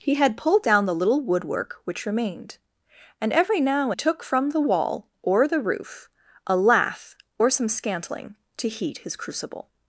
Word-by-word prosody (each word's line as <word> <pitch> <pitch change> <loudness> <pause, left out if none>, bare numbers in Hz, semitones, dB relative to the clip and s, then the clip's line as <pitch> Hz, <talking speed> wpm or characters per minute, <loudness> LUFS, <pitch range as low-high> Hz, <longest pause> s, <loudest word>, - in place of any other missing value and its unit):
He 280 -1 +2
had 275 -6 +3
pulled 330 - +3
down 205 -2 +5
the 180 - -1
little 190 - +2
woodwork 180 - -3
which 175 +4 -7
remained; 210 -3 -4 0.6
and 220 0 0
every 365 +2 +3
now 275 -2 +1
took 320 - -1
from 265 +3 0
the 315 - +1
wall 295 - 0
or 200 +9 +3
the 315 0 0
roof - - -6 0.4
a 190 -1 +2
lath 225 +6 +3 0.2
or 235 +4 +4
some 250 -4 +2
scantling, 205 -2 -5 0.2
to 230 -2 -3
heat 220 - -7
his - - -6
crucible. - - -9
235 Hz, 170 wpm, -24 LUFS, 205-285 Hz, 0.6 s, down